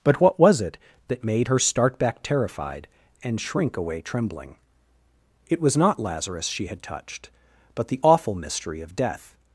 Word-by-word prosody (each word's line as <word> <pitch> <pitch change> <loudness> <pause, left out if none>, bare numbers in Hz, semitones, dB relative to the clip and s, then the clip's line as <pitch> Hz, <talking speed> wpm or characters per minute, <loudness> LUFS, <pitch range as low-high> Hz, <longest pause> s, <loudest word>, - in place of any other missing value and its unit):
But 145 - +4
what 185 0 +6
was 200 +5 +8
it - - -6 0.3
that 125 -2 -5
made 110 +3 0
her 130 0 +3
start 125 0 +3
back 120 -2 -1
terrified, 75 - -4 0.4
and 115 -3 -4
shrink - - -2
away 80 -1 -5
trembling? 115 +4 -6 0.9
It 165 0 0
was 145 -1 +3
not 195 +6 +4
Lazarus 85 -4 -5
she - - -4
had - - -12
touched, - - -12 0.4
but 115 0 -4
the 130 0 -4
awful 160 -8 +5
mystery 80 -1 -7
of 80 +3 -15
death. - - -4
120 Hz, 170 wpm, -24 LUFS, 85-140 Hz, 0.9 s, was